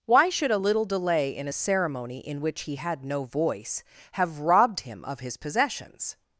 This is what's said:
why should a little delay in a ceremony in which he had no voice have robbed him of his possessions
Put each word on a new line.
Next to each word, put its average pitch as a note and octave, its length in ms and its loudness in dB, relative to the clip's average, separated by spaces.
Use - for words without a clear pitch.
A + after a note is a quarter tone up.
why C4+ 240 6
should D#4 200 0
a G#3+ 80 4
little G#3 300 2
delay F3 500 0
in C#3+ 140 -6
a C#3+ 40 -2
ceremony C#3 680 -2
in C#3+ 200 -8
which D3+ 240 -2
he D3 120 -4
had D3 280 -6
no C#3 220 -2
voice B2 580 -2
have E3 280 -2
robbed F#3 400 4
him G2+ 260 -12
of C3+ 140 -6
his B2+ 180 -8
possessions - 800 -4